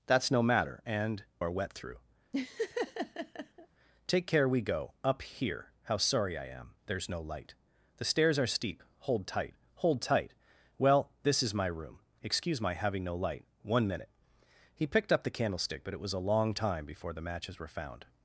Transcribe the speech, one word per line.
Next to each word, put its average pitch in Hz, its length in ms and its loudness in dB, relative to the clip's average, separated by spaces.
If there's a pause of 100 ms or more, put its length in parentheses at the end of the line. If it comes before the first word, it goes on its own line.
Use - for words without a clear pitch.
that's 127 260 4
no 123 120 6
matter, 101 420 4
and... 107 380 -2 (160)
are 85 120 0
wet 95 220 -4
through. 62 240 -12 (2000)
Take 180 200 0
care, 143 220 4
we 127 120 2
go 87 340 -4 (100)
up 135 180 0
here - 500 -6 (120)
how 110 120 -2
sorry 98 400 0
I 69 100 -8
am 64 280 -14 (120)
there's 92 220 -4
no 87 120 -6
light 76 340 -10 (440)
the 120 60 -6
stairs 156 340 4
are 127 80 2
steep, - 360 -6 (180)
hold 110 260 0
tight, - 280 -4 (220)
hold 156 260 2
tight! 104 320 0 (440)
Well, 135 320 6 (120)
this 143 200 2
is 107 120 -2
my 98 140 0
room. 80 320 -8 (220)
Excuse 135 380 -2
my 92 140 0
having 98 280 -2
no 87 140 -4
light... 85 300 -4 (160)
One 110 260 4
minute!" 90 220 -4 (640)
He 156 120 -2
picked 208 260 2
up 156 120 2
the 123 60 0
candlestick 92 540 -2
but 98 100 -6
it 71 60 -8
was 95 120 -4
a 95 80 -2
long 107 340 2
time 92 320 -2
before 82 280 -8
the 80 80 -8
matches 85 360 -8
were 80 100 -10
found. 69 380 -10 (200)